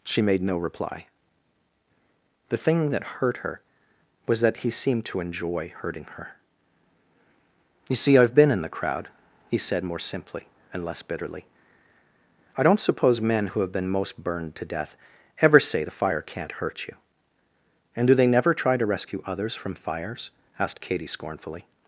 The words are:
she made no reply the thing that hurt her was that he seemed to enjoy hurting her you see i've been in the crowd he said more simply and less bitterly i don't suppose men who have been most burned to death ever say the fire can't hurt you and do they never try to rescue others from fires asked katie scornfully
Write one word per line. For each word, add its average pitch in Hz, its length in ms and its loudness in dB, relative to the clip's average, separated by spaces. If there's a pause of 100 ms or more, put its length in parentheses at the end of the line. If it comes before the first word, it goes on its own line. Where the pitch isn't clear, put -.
she - 180 0
made 98 200 4
no 92 160 0
reply 85 480 -6 (1400)
the 113 80 0
thing 160 320 2
that - 320 -4
hurt 123 160 0
her - 240 -8 (640)
was 113 140 2
that 113 160 2
he 123 120 -2
seemed 117 360 -2
to - 140 -6
enjoy 85 580 -6
hurting 80 280 -8 (100)
her - 220 -16 (1500)
you 135 80 0
see 139 220 6
i've 123 180 6
been 147 160 8
in 101 100 0
the 80 80 -6
crowd 78 400 -6 (400)
he 117 80 0
said 92 280 -2
more 85 160 -4
simply - 500 -10 (240)
and 87 120 -6
less 85 180 -8
bitterly 85 440 -8 (1080)
i 131 60 2
don't 185 180 6
suppose 120 400 2
men 110 260 2
who 101 160 -2
have 92 120 0
been 92 160 -2
most 98 340 -2
burned 85 340 -6
to - 80 -10
death 80 320 -8 (440)
ever 151 200 8
say 80 240 -2
the 82 100 -6
fire 87 300 -2
can't - 320 -12
hurt - 340 -8
you - 80 -14 (1000)
and 120 120 4
do 131 80 10
they 127 120 6
never 123 260 4
try 131 240 0
to 117 80 0
rescue 98 400 -4
others 98 300 -6
from 95 180 -8
fires 85 580 -8 (280)
asked - 220 -4
katie 80 260 -4
scornfully 80 580 -10 (220)